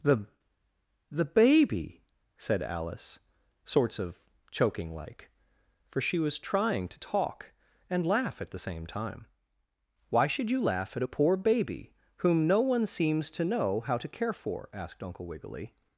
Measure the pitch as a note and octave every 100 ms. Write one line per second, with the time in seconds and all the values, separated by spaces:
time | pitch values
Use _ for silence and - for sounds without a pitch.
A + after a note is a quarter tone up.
0 | D3 B2 G2+ _ _ _ _ _ _ _
1 | _ D3 D#3 - A#3+ D#4 D4 F#2+ D2 -
2 | _ _ _ _ - G2 B1 E2+ E2 -
3 | - - _ _ _ _ - D3 A#2 -
4 | F2+ - _ _ _ - A#2 - E2 D#2+
5 | D2 - - _ _ _ _ _ _ -
6 | - F3 D#3 - - G3 A3 A#2+ F2+ -
7 | - G#3 D#3 - - _ _ _ _ F3+
8 | E3 A3 B3+ - - F#2 - E2 E2 G#2
9 | A2 - - _ _ _ _ _ _ _
10 | _ A#2 C#3+ - A3+ B3+ F3+ F#2 G2 B2+
11 | B2+ - D3 F#3+ G3+ A#3+ D3+ E2 - _
12 | _ _ F3+ E3 D#3 G3+ C4 A#3+ G#3+ -
13 | D#3 D#3 D3+ - E3+ A3+ G#2+ G#2 A#2+ A#2+
14 | D#3 - F#3+ - A2 F2+ - G2+ F2+ -
15 | F#2 E2+ F2 D2+ G1+ A1+ G#2 _ _